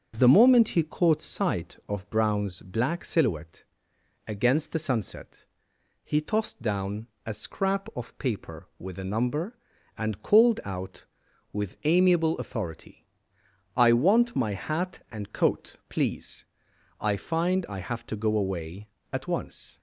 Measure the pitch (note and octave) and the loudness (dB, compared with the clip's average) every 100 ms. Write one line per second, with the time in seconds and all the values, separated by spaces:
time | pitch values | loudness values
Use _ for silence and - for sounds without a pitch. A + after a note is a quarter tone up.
0 | _ A2 B2 E3 B3+ B3 A3 F3 D#3 - | _ 4 6 8 8 6 4 2 -2 0
1 | E3+ D3+ - - F#3+ G2 E2 - - G2+ | 2 2 -2 -2 -2 -2 -6 -16 -6 -6
2 | - A2 G#2+ G#2 G2+ - F#2+ G#2+ B2+ E3+ | -2 0 2 0 -2 -6 -6 -2 -2 -2
3 | - E3+ B2+ D#2 D#2+ - _ _ _ _ | 0 2 2 -2 -10 -20 _ _ _ _
4 | _ _ - G#2 A#2+ D3 - D#3 - A#2 | _ _ -10 0 2 0 -2 -4 -2 -2
5 | - D2 - - _ _ _ _ _ _ | -2 -10 -14 -20 _ _ _ _ _ _
6 | _ D3 D3+ G#3+ - - A2 G2+ G2 G#2 | _ -4 0 -2 -2 -4 -4 -2 -4 -6
7 | A2+ _ - - - - F#3+ G3 - - | -8 _ -8 -8 -8 -4 -2 -2 -4 -8
8 | - _ C3+ G2+ - E2 - _ F#2 F2+ | -8 _ -4 -4 -8 -12 -14 _ -10 -6
9 | F#2+ G#2+ B2 C#3+ G3 _ _ _ _ - | -4 -2 0 -2 -6 _ _ _ _ -6
10 | A2 G#2 - G#3 A#3+ G#3 G2+ F#2 F#2+ - | -4 -4 4 6 6 2 -4 -4 -6 -12
11 | _ _ _ _ _ G#2 G2+ - D3 F3 | _ _ _ _ _ -6 -6 -4 0 4
12 | F#3 F3 D#3+ D#3+ A#2+ A#2+ F2 D#2+ - - | 4 2 0 -2 -4 -4 -4 -8 -16 -20
13 | _ _ _ _ _ _ _ - A#2+ A#2+ | _ _ _ _ _ _ _ 2 4 6
14 | D#3 A#3 A#3+ C3+ A2 G2 - D#3 F3+ - | 4 2 2 0 -2 -4 -4 -2 -4 -8
15 | _ A2 G2+ - D3+ - - - _ - | _ -8 -8 0 0 0 -12 -20 _ -2
16 | C3 D#2 - - _ _ _ _ _ _ | -2 -2 -12 -16 _ _ _ _ _ _
17 | G#2+ G2+ - E3 F3 F#3 F3+ G2 F#2 A#2+ | -2 -2 -2 -2 0 0 -2 -8 -4 -6
18 | - G#2 G#2+ G#2+ G2 F2+ D#2+ F#2 G#2+ _ | -4 -2 0 0 0 -2 -6 -10 -14 _
19 | _ C3+ - D#3+ D2+ - - - | _ -8 -4 -4 -4 -12 -12 -12